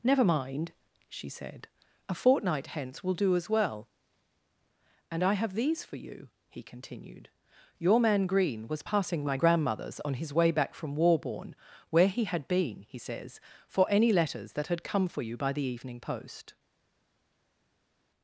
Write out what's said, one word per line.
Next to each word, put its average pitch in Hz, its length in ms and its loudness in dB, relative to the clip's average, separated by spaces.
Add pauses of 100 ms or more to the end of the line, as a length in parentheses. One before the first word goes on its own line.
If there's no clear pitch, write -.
'Never 262 200 4
mind,' 147 480 0 (360)
she - 220 -12
said. - 380 -12 (420)
'A 180 60 -2
fortnight 190 520 2
hence 131 360 -8
will 185 100 0
do 185 220 2
as 175 140 -2
well.' 156 380 0 (1200)
'And 165 140 -2
I 190 100 2
have 196 200 -2
these 269 300 -2
for - 140 -12
you,' 123 320 -12 (200)
he 123 140 -12
continued. - 680 -14 (480)
'Your 190 220 4
man 208 260 4
Green 160 420 0
was 151 160 -4
passing 175 440 0
my 139 120 0
grandmother's 131 680 2
on 139 140 -2
his 139 200 -6
way 165 160 6
back 147 240 0
from 143 220 -6
Warborne, 151 580 2 (360)
where 175 180 6
he 214 160 0
had 170 240 -4
been, 131 400 0
he 127 100 -12
says, - 440 -10 (280)
for - 200 4
any 220 240 4
letters 147 420 0
that 151 140 -4
had 170 140 -2
come 190 260 0
for 147 140 -6
you 117 160 -6
by 139 140 -2
the 143 100 -2
evening 123 380 -6
post. - 540 -10 (1700)